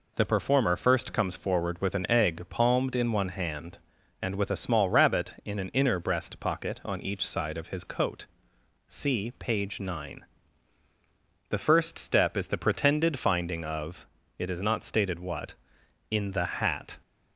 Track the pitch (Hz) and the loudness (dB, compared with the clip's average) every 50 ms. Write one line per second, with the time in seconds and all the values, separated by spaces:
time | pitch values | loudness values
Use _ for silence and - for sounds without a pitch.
0 | _ _ _ - 110 - 113 101 - - 139 139 117 90 87 - - 123 127 123 | _ _ _ 0 2 2 2 0 4 4 4 4 6 4 2 4 4 4 4 4
1 | - - - - 104 92 - - - 98 92 87 85 85 87 - 98 92 - 92 | 2 -2 0 0 0 0 -2 -4 0 2 2 2 2 0 -2 0 -2 0 0 0
2 | 92 - 117 120 107 90 80 80 87 _ - - 117 123 123 127 131 131 123 123 | 0 4 4 4 4 4 2 -4 -10 _ 0 2 4 4 4 2 0 0 0 0
3 | 120 117 113 104 98 92 87 98 90 82 78 76 78 85 - - _ _ _ _ | 0 2 2 0 0 0 -2 -4 -4 -4 -4 -6 -10 -12 -14 -16 _ _ _ _
4 | _ _ _ _ - 95 95 98 101 - 98 - - - 120 110 101 92 101 131 | _ _ _ _ -6 -4 0 -2 0 0 0 -4 0 2 2 4 4 4 4 4
5 | 156 131 101 - 104 - - - _ - 104 104 95 - - 127 139 131 101 87 | 4 4 2 0 -2 -4 -10 -12 _ -6 -4 -4 -4 -2 0 2 2 2 2 0
6 | 87 101 90 85 - - - - - 92 82 - - 90 110 - - - 98 90 | 0 0 -2 -2 -2 -8 -14 -4 -4 -4 -4 -2 -4 -6 -6 -6 -6 -6 -6 -4
7 | - 95 101 - - - - 95 80 78 80 82 80 - - 87 - - - - | -4 -6 -4 -4 -4 -2 -2 -2 -4 -2 -4 -6 -6 -6 -8 -8 -8 -8 -2 -2
8 | 156 98 - - - _ _ _ _ _ _ _ _ _ _ _ _ _ - - | -2 -2 -2 -8 -16 _ _ _ _ _ _ _ _ _ _ _ _ _ -8 -4
9 | - 143 131 104 98 117 - _ - - 117 101 101 98 - - 101 92 87 78 | -2 0 0 0 -2 -6 -8 _ -4 -2 -2 -2 -2 -4 -6 -6 -4 -4 -4 -4
10 | 71 67 53 - - _ _ _ _ _ _ _ _ _ _ _ _ _ _ _ | -6 -10 -12 -16 -18 _ _ _ _ _ _ _ _ _ _ _ _ _ _ _
11 | _ _ _ _ _ _ _ _ _ _ - 101 - - 156 165 160 - - - | _ _ _ _ _ _ _ _ _ _ -6 -2 4 4 4 4 4 0 -2 -4
12 | - - - 110 92 85 - 101 92 - - 87 - 110 101 - - 143 147 151 | -4 2 4 4 4 4 0 -4 -2 -2 -4 0 0 0 0 4 2 2 2 4
13 | 156 165 151 - - 101 92 87 87 85 87 82 82 78 78 78 76 80 90 - | 0 0 -2 0 0 2 2 2 0 -2 -4 -4 -4 -4 -4 -2 -4 -4 -8 -10
14 | - _ _ _ _ _ _ - 104 90 90 85 98 107 110 95 - - - 110 | -16 _ _ _ _ _ _ -6 -4 -4 -2 -2 0 0 0 -2 -4 -2 0 0
15 | 101 92 87 85 90 90 85 76 80 - - _ _ _ _ _ _ _ _ _ | 2 2 -2 -4 -4 -4 -4 -4 -6 -10 -14 _ _ _ _ _ _ _ _ _
16 | _ _ 113 107 101 98 92 92 87 - - - 110 90 78 - - - - - | _ _ -2 0 0 0 0 -2 -2 -2 -2 -2 -2 -2 -2 -4 -8 -14 -16 -16
17 | _ _ _ _ _ _ _ | _ _ _ _ _ _ _